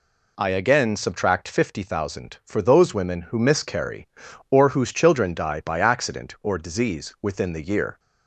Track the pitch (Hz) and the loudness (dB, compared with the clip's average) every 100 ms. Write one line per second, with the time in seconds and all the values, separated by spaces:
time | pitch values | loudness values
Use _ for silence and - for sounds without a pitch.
0 | _ _ _ - 98 95 95 143 117 104 | _ _ _ -4 -2 0 4 4 4 -2
1 | - 92 98 90 - - 156 110 92 85 | -4 0 2 2 0 -2 -2 -4 -6 -4
2 | 73 - 60 - _ 110 104 151 175 107 | -4 -8 -16 -20 _ -2 6 6 6 0
3 | 90 87 85 117 123 151 - 92 64 52 | -4 -6 -6 0 2 0 -2 -6 -6 -10
4 | - - - - _ 135 139 139 120 - | -18 -20 -20 -20 _ 4 6 2 -2 2
5 | 165 143 95 85 80 76 - 82 107 120 | 4 4 -2 -2 -6 -6 -6 0 0 0
6 | - 67 62 - 104 92 85 87 123 78 | -6 -10 -14 -8 -6 -4 -6 -4 -2 -4
7 | - _ 104 95 95 80 78 101 58 - | -10 _ -6 -4 -4 -6 -4 -4 -4 -10
8 | _ _ | _ _